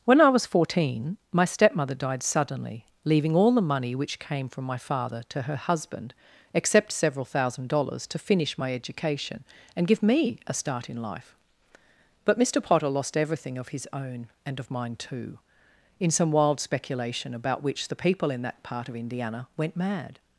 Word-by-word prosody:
When 255 +5 +8
I 305 -3 +11
was 245 -4 +4
fourteen, 165 - +1
my 180 0 +5
stepmother 175 - +4
died 130 -1 -4
suddenly 135 -7 -1 0.2
leaving 155 +1 +3
all 205 +7 +8
the 245 -1 +5
money 135 - -1
which 140 +2 -4
came 140 -4 -5
from 130 +2 -10
my 130 -1 -4
father 125 -3 -4
to 145 - -5
her 150 +3 -4
husband, 135 -6 -3 0.4
except 210 +5 +5
several 140 -5 0
thousand 130 -2 -2
dollars 145 -1 -1
to 170 - -6
finish 170 - +1
my 130 -1 -2
education 145 +4 -5 0.3
and 175 +1 +1
give 220 0 +4
me 245 +3 +4
a - - -4
start 125 -3 -3
in 120 -1 -8
life; 110 - -10 0.9
but 210 +3 +4
Mister 250 +3 +4
Potter 165 - +3
lost 140 +1 -2
everything 155 -4 -2
of 125 - -9
his 140 -1 -8
own 125 -4 -8
and 140 -1 -7
of 135 -2 -11
mine 120 -2 -5
too, 115 0 -10 0.6
in 180 - +2
some 165 0 +4
wild 150 -2 +4
speculation 125 -3 -4
about 125 +3 -2
which 140 -2 -3
the - - -6
people 180 -3 +1
in 125 -2 -4
that 125 - -8
part 120 0 -7
of 125 - -10
Indiana 120 +1 -7
went 155 +4 -3
mad. 185 +1 -4
140 Hz, 185 wpm, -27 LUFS, 125-170 Hz, 0.9 s, I